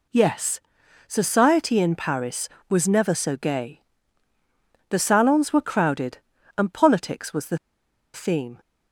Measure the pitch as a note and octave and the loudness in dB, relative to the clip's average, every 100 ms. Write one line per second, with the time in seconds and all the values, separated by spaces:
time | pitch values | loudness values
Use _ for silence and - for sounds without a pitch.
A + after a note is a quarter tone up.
0 | _ A#3+ G3 - - - _ _ _ _ | _ 2 2 0 -8 -8 _ _ _ _
1 | _ - F#3 A3+ B3+ E4 - A3 F3 E3 | _ -4 0 4 4 4 2 0 0 -2
2 | - C3+ B2 - - - _ F#3 F#3 G#3 | -4 -6 -6 -8 -12 -16 _ -2 2 0
3 | G3+ E3+ D#3+ C3+ D#3 C#3 A#2+ D#3 _ _ | 0 -2 -4 -4 -4 -4 -8 -14 _ _
4 | _ _ _ _ _ _ _ _ _ F#3 | _ _ _ _ _ _ _ _ _ -4
5 | - G#3+ B3 D4+ D4 - - A3 E3 C#3 | 2 4 4 2 2 0 0 0 0 0
6 | B2+ - _ _ _ - G3+ - D#4 G3+ | -6 -10 _ _ _ -4 -4 2 2 4
7 | - - - D#3 - E3 _ _ _ _ | -2 -10 -8 -8 -6 -8 _ _ _ _
8 | _ - - E3 B2 A#2+ _ _ _ | _ -8 -4 -2 -4 -14 _ _ _